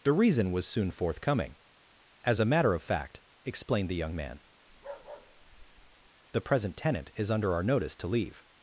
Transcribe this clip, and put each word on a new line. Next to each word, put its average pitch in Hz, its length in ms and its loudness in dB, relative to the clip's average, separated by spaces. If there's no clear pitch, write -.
The 143 100 4
reason 151 380 4
was 90 160 0
soon 101 220 0
forthcoming. 90 680 -2
"As 117 160 2
a 113 60 4
matter 135 280 4
of 82 80 -2
fact," 76 400 -6
explained 110 420 -2
the 87 140 -2
young 80 140 -4
man, 71 260 -8
"the 113 100 0
present 107 340 0
tenant 110 380 -4
is 104 160 -4
under 104 240 2
our 85 80 0
notice 110 360 0
to 87 100 -6
leave." 104 360 -2